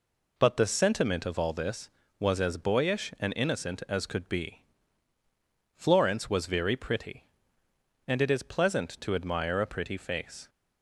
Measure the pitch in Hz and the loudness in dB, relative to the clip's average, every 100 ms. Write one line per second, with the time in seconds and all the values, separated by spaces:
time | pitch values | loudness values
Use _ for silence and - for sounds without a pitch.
0 | _ _ _ _ 123 - 107 - 196 220 | _ _ _ _ 2 4 2 4 2 2
1 | 120 87 90 85 82 80 82 - - _ | 0 0 -2 -2 -2 0 -4 -4 -14 _
2 | _ _ 101 92 90 85 98 110 160 202 | _ _ 0 2 0 0 2 2 2 -2
3 | - - 101 - 135 107 - 95 - 98 | -6 -4 -4 -2 -2 -2 -6 -8 -4 -4
4 | - 98 90 90 80 - _ _ _ _ | -2 -6 -2 -4 -4 -12 _ _ _ _
5 | _ _ _ _ _ _ _ _ - 185 | _ _ _ _ _ _ _ _ 4 4
6 | 110 107 - 95 85 90 87 127 - 117 | 4 0 0 -2 0 0 0 -2 -2 -4
7 | - - _ _ _ _ _ _ _ _ | -4 -16 _ _ _ _ _ _ _ _
8 | - 127 135 131 - - 185 170 85 - | -4 0 2 0 -2 0 2 2 -4 -8
9 | - 92 87 85 82 92 107 - 85 95 | -2 -2 0 -2 0 0 -2 -4 -6 -8
10 | - 87 - - - _ _ _ | -6 -6 -6 -16 -20 _ _ _